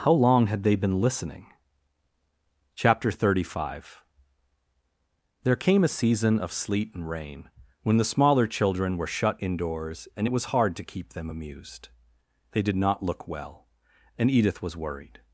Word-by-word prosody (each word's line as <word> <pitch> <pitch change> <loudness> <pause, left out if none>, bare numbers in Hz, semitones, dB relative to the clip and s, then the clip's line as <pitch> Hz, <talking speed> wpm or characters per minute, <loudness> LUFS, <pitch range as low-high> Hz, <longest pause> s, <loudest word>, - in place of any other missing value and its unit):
How 160 - +6
long 125 -5 +6
had 105 -1 -3
they 105 -1 +5
been 95 -2 0
listening? 115 - -2 1.3
CHAPTER - - +3
thirty 95 -3 0
five - - -12 1.4
There 125 0 +4
came 190 +7 +4
a 160 - +1
season 110 -2 +2
of - - -6
sleet 105 +2 -2
and 85 -2 -8
rain 75 -4 -10 0.3
when 110 +1 +3
the 115 0 +2
smaller 140 -3 +5
children 95 -3 -1
were 85 -2 -4
shut 110 -1 +1
indoors 80 -3 -5
and 105 - -1
it 115 - +1
was 125 +1 -3
hard 110 -9 +2
to - - -11
keep 90 -3 -11
them 80 -2 -8
amused. 75 -6 -13 0.6
They 110 - 0
did 105 -1 -1
not 95 +1 0
look 85 -2 -5
well, - - -11 0.5
and 120 +2 +4
Edith 115 -8 +2
was 90 -2 -7
worried. 75 -3 -10
100 Hz, 160 wpm, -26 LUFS, 85-115 Hz, 1.4 s, How